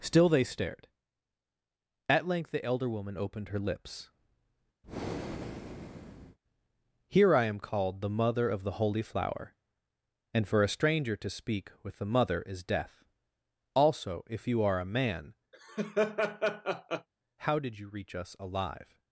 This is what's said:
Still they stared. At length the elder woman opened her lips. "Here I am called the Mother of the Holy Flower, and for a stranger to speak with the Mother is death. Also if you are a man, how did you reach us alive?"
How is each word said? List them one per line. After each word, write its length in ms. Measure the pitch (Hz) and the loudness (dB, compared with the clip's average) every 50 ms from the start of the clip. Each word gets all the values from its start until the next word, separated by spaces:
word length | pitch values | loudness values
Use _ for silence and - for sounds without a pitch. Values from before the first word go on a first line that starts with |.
Still 280 | - - - 165 170 175 | -8 6 8 8 8 8
they 140 | 160 135 123 | 6 4 4
stared. 440 | - - - 98 82 - - - _ _ _ _ _ _ _ _ _ _ _ _ _ _ _ _ _ _ _ _ _ _ _ _ - | 2 -2 -4 -4 -4 -4 -10 -18 _ _ _ _ _ _ _ _ _ _ _ _ _ _ _ _ _ _ _ _ _ _ _ _ 2
At 180 | 135 156 151 | 2 2 4
length 220 | 180 175 175 160 - | 0 -2 -2 -2 -4
the 160 | - 143 - | -6 -4 0
elder 240 | 117 127 123 131 123 | 0 0 0 0 -2
woman 280 | 113 104 98 101 101 | -2 -4 -4 -6 -4
opened 320 | - 101 98 - 110 101 92 | -4 -4 -4 -4 -8 -8 -4
her 100 | 101 101 | -4 -2
lips. 500 | 98 101 - - _ - - - - _ _ _ _ _ _ _ _ _ _ _ _ _ _ _ _ - - - - - - - - - - - - - - - - - - - - - - - - - - - - - - _ _ _ _ _ _ _ _ _ _ _ _ _ _ _ | 0 -2 -2 -4 _ -16 -16 -16 -18 _ _ _ _ _ _ _ _ _ _ _ _ _ _ _ _ -12 -10 -8 -6 -6 -6 -6 -8 -8 -8 -10 -10 -10 -12 -12 -14 -14 -14 -14 -14 -14 -16 -16 -18 -18 -18 -18 -20 -20 -20 _ _ _ _ _ _ _ _ _ _ _ _ _ _ _
"Here 260 | - 180 202 190 160 | 6 6 8 8 8
I 120 | 127 117 | 6 6
am 120 | 107 104 101 | 2 0 -4
called 420 | - - 110 104 95 95 95 98 | -6 -4 0 0 0 0 0 -2
the 160 | 101 101 104 | -4 -2 2
Mother 320 | 107 113 117 117 120 120 110 | 2 2 2 2 2 0 0
of 140 | 104 101 | 0 -2
the 160 | 98 98 92 - | -2 -6 -2 0
Holy 240 | 110 107 104 107 | 0 2 2 0
Flower, 540 | 110 - - 98 92 95 - - - - _ _ _ _ _ _ _ _ _ _ _ _ _ _ _ _ | -4 -2 -4 -2 -2 -2 -4 -6 -10 -14 _ _ _ _ _ _ _ _ _ _ _ _ _ _ _ _
and 140 | - 113 104 - | 0 0 0 4
for 140 | 110 107 | 4 4
a 120 | 104 101 - | 4 4 2
stranger 420 | _ - 156 160 160 143 117 104 | _ 2 2 2 2 0 -2 -4
to 240 | - - 101 - - | -4 -6 -8 -8 -6
speak 320 | _ - 110 98 - - - _ | _ -4 -4 -4 -4 -8 -20 _
with 140 | - 101 - | -14 -14 -8
the 160 | - 101 101 | -6 -6 0
Mother 300 | 113 127 120 - 87 85 | 2 2 2 2 0 -4
is 200 | - - 98 90 | -4 -8 -10 -12
death. 440 | 90 - 107 87 76 - _ _ _ _ _ _ _ _ _ _ _ _ _ _ _ _ _ | -4 -2 -2 -2 -2 -6 _ _ _ _ _ _ _ _ _ _ _ _ _ _ _ _ _
Also 480 | 131 143 156 147 - - 101 85 85 - - | 4 4 4 4 0 -6 -6 -6 -8 -6 -8
if 180 | 113 107 - | -10 -6 -2
you 160 | 123 120 113 | 0 2 2
are 160 | 107 101 95 92 | 4 2 2 0
a 80 | 90 | -2
man, 480 | 92 104 127 135 113 90 80 80 - - _ _ _ - - - - - 214 - - - 208 214 214 214 214 220 202 - - 214 208 - - - 185 180 - - _ 165 156 - _ _ _ _ _ _ _ | -2 -2 0 0 0 -2 -4 -8 -14 -20 _ _ _ -20 -20 -20 -10 -6 -6 -6 -2 0 0 0 0 0 -2 -2 -2 -2 -2 -2 -2 -2 -4 -6 -6 -6 -6 -6 _ -8 -8 -8 _ _ _ _ _ _ _
how 200 | - 156 151 151 | -2 0 0 0
did 180 | 143 123 110 | -2 -4 -8
you 120 | 101 101 101 | -10 -14 -10
reach 260 | 101 104 98 - - | -10 -12 -10 -8 -8
us 220 | 90 87 - - - | -8 -8 -10 -12 -12
alive?" 580 | 98 92 92 95 95 78 - - - _ _ _ _ _ | -12 -6 -4 -4 -4 -4 -6 -12 -16 _ _ _ _ _